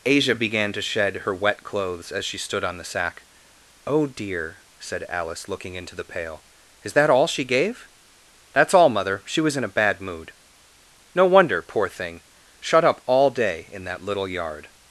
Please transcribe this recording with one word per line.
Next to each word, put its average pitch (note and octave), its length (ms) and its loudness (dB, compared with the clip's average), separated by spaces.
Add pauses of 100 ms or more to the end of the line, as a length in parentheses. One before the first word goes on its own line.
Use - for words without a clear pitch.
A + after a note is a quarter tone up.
Asia C3 280 4
began G#2+ 400 -2
to G2+ 80 -6
shed G2 360 -2
her G2 180 -4
wet G2+ 280 -2
clothes F#2 480 -6
as G2 140 -6
she - 120 -8
stood G2 260 -6
on F2+ 160 -6
the E2 40 -14
sack. F2 400 -6 (640)
"Oh, D3 220 0
dear," F#2 520 -8 (200)
said - 280 -8
Alice, E2 400 -8
looking F#2 280 -10
into F2+ 200 -14
the F2 100 -10
pail, D#2+ 380 -10 (380)
"is G#2 120 -10
that D3+ 180 4
all C#3 160 6
she D#3 160 -4
gave?" C3+ 440 -2 (640)
"That's D3+ 220 4
all. F3 160 8
Mother. G2 360 -2
She - 160 -2
was D3+ 140 0
in C3 80 -2
a G2+ 140 -4
bad G2+ 240 2
mood. E2+ 320 -10 (800)
No F#3 140 4
wonder, E3+ 340 6
poor G2+ 260 -2
thing, E2+ 360 -12 (360)
shut E3 240 4
up D3+ 220 2
all C3 240 4
day G#2 420 -2
in F#2+ 120 -12
that F2+ 180 -8
little G2 260 -4
yard. E2 420 -6 (220)